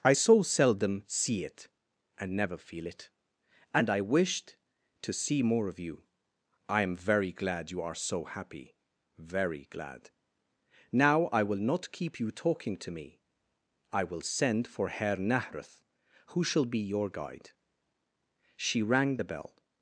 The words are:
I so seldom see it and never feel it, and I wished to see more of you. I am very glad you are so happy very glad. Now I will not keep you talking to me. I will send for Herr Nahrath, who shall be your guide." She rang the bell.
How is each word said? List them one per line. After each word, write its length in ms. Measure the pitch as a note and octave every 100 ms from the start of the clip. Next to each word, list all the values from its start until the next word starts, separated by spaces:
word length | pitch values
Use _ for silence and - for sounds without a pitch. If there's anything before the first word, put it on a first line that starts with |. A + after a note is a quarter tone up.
I 100 | C#3
so 300 | C#3 - A3+
seldom 600 | F3+ - C3+ G2+ G#2 G2 -
see 380 | - - G#2
it 240 | D#2+ - - _ _ _ _ -
and 180 | G2 G2
never 220 | G2 F2
feel 280 | - E2+ E2
it, 240 | - - _ _ _ _ _ _
and 160 | D3 A2+
I 120 | G2+
wished 540 | G2 D3+ F#3 - - _ _ _ _ _
to 120 | -
see 280 | - - D3
more 260 | A#2 A#2 G2+
of 120 | F2
you. 240 | E2+ - _ _ _ _ _ _ -
I 140 | G#2
am 140 | F#2+ F2
very 360 | F2+ G#2 F#2+
glad 400 | - F#2+ F2 D#2+
you 100 | F2+
are 140 | E2 D#2+
so 280 | - F#2
happy 520 | D2+ G2+ F2+ D2+ B1 _ _ _ _ -
very 480 | D#2+ F#2+ F#2 D2+ C#2
glad. 400 | - C#2+ C2 - _ _ _ _ _ _ _ _
Now 340 | A#2+ C#3+ D#3 E3+
I 120 | A2+
will 140 | G#2 G2+
not 340 | A2 F3 -
keep 280 | - E3+ -
you 120 | A2
talking 460 | - E3+ D#3+ B2 F#2
to 140 | -
me. 280 | E2 C#2 _ _ _ _ _ _ _ _
I 120 | G2+
will 180 | F2 E2+
send 440 | - - C#3 A2 A#2+
for 220 | - F#2+
Herr 300 | - G#2 F#2+
Nahrath, 640 | G2 B2 - D2+ - - _ _ _ _ _
who 160 | F3
shall 220 | E3+ E3 B2
be 140 | A#2
your 300 | G2+ G2+ G#2
guide." 420 | F2 D2 C2+ - _ _ _ _ _ _ _ _ _ _ -
She 260 | - A#2+
rang 360 | G#2+ B2+ C#3 B2+
the 80 |
bell. 320 | F2+ D#2 - _ _ _